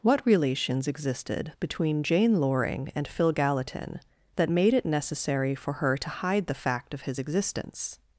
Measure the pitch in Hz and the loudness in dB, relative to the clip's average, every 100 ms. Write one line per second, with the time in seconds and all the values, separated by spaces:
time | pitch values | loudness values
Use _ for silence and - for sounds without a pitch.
0 | 214 269 240 196 139 135 - 131 135 139 | 4 4 6 4 4 0 -2 -2 -2 -4
1 | 139 123 - - 156 - 170 - 160 151 | -4 -4 -4 -4 -4 -6 -6 -2 0 0
2 | 151 170 233 208 135 131 117 - 139 151 | 2 4 4 4 4 2 0 -2 -6 -6
3 | 143 - 165 151 139 139 131 - - - | -6 0 2 2 2 0 -2 -8 -10 -12
4 | _ _ _ - 165 175 196 262 165 151 | _ _ _ -2 2 4 4 4 2 -2
5 | - - - 139 135 135 - 139 139 135 | -2 -6 -2 0 0 -2 -6 -2 0 0
6 | 160 - 180 202 180 - 143 123 - - | -4 -6 -2 -2 -2 -4 -2 -2 -6 -8
7 | - 131 131 175 202 - - - - - | -6 -6 -2 -2 -2 -6 -8 -10 -12 -12
8 | _ | _